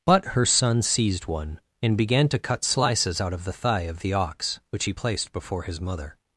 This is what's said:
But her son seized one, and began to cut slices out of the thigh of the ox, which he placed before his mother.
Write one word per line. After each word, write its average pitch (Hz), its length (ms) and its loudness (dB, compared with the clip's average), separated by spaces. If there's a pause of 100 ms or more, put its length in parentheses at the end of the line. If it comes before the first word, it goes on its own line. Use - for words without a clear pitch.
But 190 200 6
her 123 200 2
son 117 360 4
seized 104 460 0
one, 78 320 -6 (220)
and 110 160 2
began 123 320 4
to 120 100 0
cut - 240 -4
slices 120 580 0
out 92 120 -2
of 87 100 -8
the 92 100 -6
thigh 110 280 0
of 82 180 -8
the 95 140 -2
ox, - 460 -4 (100)
which - 160 -4
he 98 100 -2
placed - 400 -4
before 90 320 -6
his 82 160 -6
mother. 87 380 -6 (200)